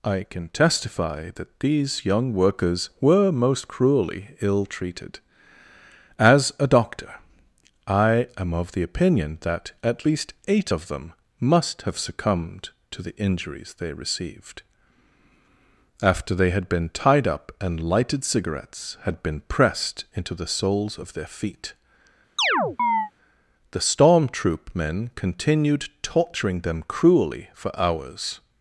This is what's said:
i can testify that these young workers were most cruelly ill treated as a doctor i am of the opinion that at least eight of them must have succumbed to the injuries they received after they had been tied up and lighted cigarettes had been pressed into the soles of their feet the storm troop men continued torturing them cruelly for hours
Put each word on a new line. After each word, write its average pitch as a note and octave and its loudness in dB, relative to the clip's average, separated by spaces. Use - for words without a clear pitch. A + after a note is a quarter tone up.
i F#2+ -2
can E2+ -10
testify E2+ 0
that - -14
these C#3+ -2
young A2+ 2
workers F#2 2
were F#3+ 6
most C3 0
cruelly A#2 0
ill G2+ 2
treated - -10
as C3 6
a C#3 2
doctor - 2
i A2 4
am F2 -4
of F2 -4
the F#2 -2
opinion E2+ 0
that E2+ -4
at A#2 -2
least D#3 -2
eight G3+ 2
of E2 -2
them D2 -10
must D#3 2
have - -4
succumbed F#2 -4
to - -12
the - -12
injuries F2+ -4
they E2+ -8
received - -10
after F#2 2
they F2+ 2
had F#2 -2
been E2+ -2
tied C#3 2
up D2+ -4
and E2+ -4
lighted A2+ 0
cigarettes - -6
had F2 -6
been D#2 -4
pressed - 0
into E2+ -6
the F2 -8
soles G#2 -2
of - -14
their D2+ -8
feet - -8
the - -4
storm D#3 4
troop - -2
men F2 -4
continued D3 0
torturing G#2 -2
them E2 -4
cruelly A2+ 2
for - -8
hours D#2+ -4